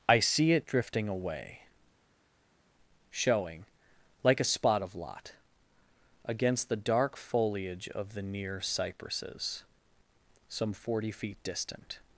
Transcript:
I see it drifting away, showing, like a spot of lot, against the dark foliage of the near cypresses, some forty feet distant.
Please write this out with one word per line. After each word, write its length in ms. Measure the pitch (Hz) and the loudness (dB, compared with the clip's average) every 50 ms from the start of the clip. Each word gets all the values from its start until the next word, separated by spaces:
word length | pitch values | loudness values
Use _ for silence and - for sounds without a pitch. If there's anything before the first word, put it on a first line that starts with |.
| _ | _
I 120 | - 120 117 | 8 6 6
see 320 | - - - - 156 160 | 6 2 4 4 6 6
it 160 | 165 156 - | 6 4 2
drifting 400 | - - 127 117 - - 113 107 | 2 0 0 0 2 -2 -2 -2
away, 520 | 104 98 92 90 87 78 69 50 - - - - - _ _ _ _ _ _ _ _ _ _ _ _ _ _ _ _ _ _ _ _ _ _ _ _ _ _ _ _ | -2 -2 -2 -2 -4 -4 -6 -8 -12 -16 -20 -20 -20 _ _ _ _ _ _ _ _ _ _ _ _ _ _ _ _ _ _ _ _ _ _ _ _ _ _ _ _
showing, 540 | - - - 131 117 107 92 82 82 80 - _ _ _ _ _ - _ _ _ _ _ | -6 0 2 4 4 4 2 -2 -8 -12 -16 _ _ _ _ _ -20 _ _ _ _ _
like 180 | - 127 131 - | 4 4 4 4
a 40 | 123 | 2
spot 380 | - - - - 120 107 104 | 0 0 2 4 4 4 4
of 120 | 95 92 98 | 0 -4 -8
lot, 380 | 90 80 71 50 - _ - - - _ _ _ _ _ _ _ _ _ _ _ _ _ _ _ _ - | -10 -10 -10 -10 -14 _ -18 -20 -20 _ _ _ _ _ _ _ _ _ _ _ _ _ _ _ _ -6
against 440 | - 117 110 127 123 127 123 - - | -6 -2 2 2 2 2 2 0 -2
the 60 | 117 | -2
dark 400 | 110 104 - 113 120 131 139 - | -2 2 2 4 4 2 2 -2
foliage 720 | - - - - 120 113 107 101 98 95 92 90 92 95 - - | -10 -8 0 2 2 2 2 0 -2 -4 -4 -6 -8 -10 -8 -6
of 180 | - 101 98 107 | -6 -8 -6 -6
the 80 | 104 | -6
near 380 | 98 98 98 101 98 95 98 95 | -6 -4 -4 -4 -4 -6 -6 -6
cypresses, 1000 | - - - - 92 92 - - - - - - - - - - - - - - - _ _ _ _ _ _ _ _ _ _ _ _ _ _ _ _ | -4 -4 -2 -2 -2 -4 -4 -10 -10 -8 -8 -6 -8 -10 -10 -8 -8 -8 -8 -10 -14 _ _ _ _ _ _ _ _ _ _ _ _ _ _ _ _
some 260 | _ - - 117 107 98 | _ -6 -4 -2 -2 -4
forty 380 | - - 120 113 110 110 110 | -6 -4 -2 -2 -2 -2 -4
feet 260 | 101 - - 104 95 - _ | -6 -6 -8 -8 -8 -8 _
distant. 540 | 95 87 - - - - - - - - - - _ - | -8 -6 -6 -8 -8 -10 -14 -14 -18 -18 -18 -18 _ -20